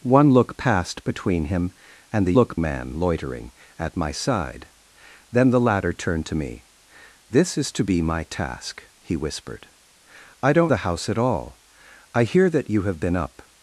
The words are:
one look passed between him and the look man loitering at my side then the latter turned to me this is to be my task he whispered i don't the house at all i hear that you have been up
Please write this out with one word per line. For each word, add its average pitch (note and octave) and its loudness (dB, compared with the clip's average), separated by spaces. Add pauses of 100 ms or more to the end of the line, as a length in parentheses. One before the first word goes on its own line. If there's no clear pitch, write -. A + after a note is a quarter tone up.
one C3+ 6
look B2 4
passed F#2+ -2
between E2+ -2
him F2 -2 (380)
and G2+ 2
the F2+ 2
look A#2 2
man C2+ -4
loitering D2 -4 (260)
at D#2+ -8
my D#2 -4
side D2 -6 (640)
then B2 4
the B2 4
latter G2 2
turned D#2+ -4
to E2+ -6
me B1 -6 (640)
this D#3+ 2
is D3 -4
to C3 -2
be F#2 2
my D#2+ -2
task - -10 (160)
he - -4
whispered C#2 -10 (720)
i C3+ 2
don't E3 4
the B2 2
house F2 -4
at G#2+ -2
all G2+ -2 (540)
i A#2+ 2
hear F#3 4
that D3+ -2
you G#2 0
have F#2 -4
been F2 -2
up D#2 -6 (200)